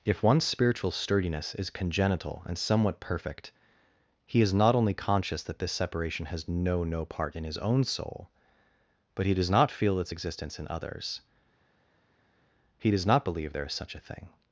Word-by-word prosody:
If - - 0
one's 155 +3 +6
spiritual 120 -8 +2
sturdiness 90 -4 -1
is 95 -2 -5
congenital 95 -1 -1
and 85 - -6
somewhat 110 +2 +2
perfect - - -7 0.7
he 115 - +3
is 100 -4 +4
not 110 +4 +6
only 110 -5 +3
conscious 100 -1 -1
that - - -9
this - - -3
separation 85 -1 -3
has 80 +1 -7
no 90 0 0
no 80 -1 -3
part 80 -1 -5
in 80 - -7
his 80 0 -6
own 120 +7 +2
soul, 125 - -5 0.8
but 95 - -2
he 100 - +4
does 90 -1 +1
not 100 - +6
feel 100 -3 +1
its 90 - -4
existence 85 0 -7
in - - -9
others. - - -6 1.6
He 110 - +2
does 100 -1 +1
not 140 +6 +6
believe 80 -4 -4
there 70 - -4
is - - -7
such - - -6
a - - -14
thing. - - -15
95 Hz, 180 wpm, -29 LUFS, 85-105 Hz, 1.6 s, one's